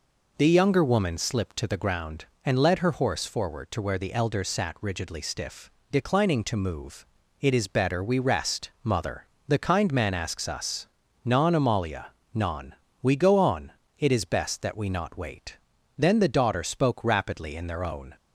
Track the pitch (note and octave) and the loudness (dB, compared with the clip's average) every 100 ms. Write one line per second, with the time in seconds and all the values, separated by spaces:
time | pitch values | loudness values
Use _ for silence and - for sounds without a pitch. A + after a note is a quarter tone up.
0 | _ _ _ - D3 E3+ G3 F#3+ C#3+ A#2+ | _ _ _ 2 6 6 6 4 4 4
1 | F2+ E2+ - B2+ F#2+ - F2 F#2 G2+ F2 | 2 -2 -2 -2 -2 -4 -4 -2 0 -2
2 | D#2 D#2 - _ - C3 D3+ F3+ F3 - | -6 -12 -14 _ -2 4 4 4 0 0
3 | B2+ E2+ - B2 F2+ D2 C2+ - G2+ F#2+ | -2 -2 -6 -4 -4 -6 -8 -6 -4 -4
4 | F#2 A#2+ A2+ G#2 F#2 - F2 - G#2 F#2 | -4 -2 -2 -2 -4 -4 -6 -6 -6 -6
5 | F#2 E2 - - E2 - - _ _ C#3 | -8 -8 -8 -8 -10 -12 -20 _ _ -4
6 | - F#3+ G#3 B2+ - G#2+ F#2+ D#2 C2+ - | 0 2 2 0 0 -2 -2 -4 -10 -16
7 | - _ _ _ C#3 B2+ G#2 A2+ F2+ F2+ | -20 _ _ _ 2 2 0 0 0 0
8 | G2+ B2+ B2+ F#2 - - - _ A2+ F2+ | -2 0 2 0 -2 -6 -10 _ -2 0
9 | C#2+ A#1 _ _ - C#3+ - F#3 G#3 C3+ | -2 -10 _ _ -2 -2 2 2 2 2
10 | G#2 F#2 D#2+ - - C#2+ - - - _ | 0 0 -6 -6 -8 -8 -8 -8 -12 _
11 | _ _ A#2+ B2 E3 E3 C3+ G#2 E2 C2+ | _ _ 0 2 4 2 2 0 -2 -8
12 | - _ _ A2 G2 D2 C#2 - _ _ | -14 _ _ -4 -2 -4 -12 -20 _ _
13 | B2+ C#3 F3+ G3 E3+ D#2+ C#2+ _ _ _ | 0 4 4 6 4 0 -8 _ _ _
14 | D3 B2 - G2+ D#2 - G2+ G#2+ G2+ F#2 | 2 2 0 -2 -2 -6 -6 -4 -4 -4
15 | E2 - E2 - - - _ _ _ - | -6 -8 -10 -10 -18 -20 _ _ _ 0
16 | D#3 A3+ F3+ C#3 A#2 F#2+ - - C3 - | 2 4 4 4 2 0 -4 0 0 2
17 | A2+ G#2 - G2+ D#2 D#2 E2+ E2+ F2 D2 | 2 2 0 -6 -8 -6 -6 -4 -6 -8
18 | C2 - _ | -12 -20 _